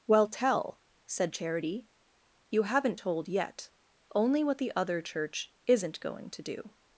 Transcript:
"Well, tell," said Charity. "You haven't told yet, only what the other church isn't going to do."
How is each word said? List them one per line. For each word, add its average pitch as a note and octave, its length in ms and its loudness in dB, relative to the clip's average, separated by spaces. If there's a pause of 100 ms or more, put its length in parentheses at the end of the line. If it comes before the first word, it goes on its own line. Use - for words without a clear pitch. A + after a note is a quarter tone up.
"Well, G#3+ 200 6
tell," A#3+ 520 0 (260)
said E3+ 280 -2
Charity. E3 540 -4 (640)
"You A3 140 2
haven't A#3 360 0
told E3 300 -2
yet, - 420 -4 (460)
only C4 280 4
what C#4+ 140 0
the B3+ 180 -2
other F3+ 260 0
church - 520 -6 (140)
isn't A3+ 320 2
going - 320 -8
to - 100 -14
do." - 300 -10 (260)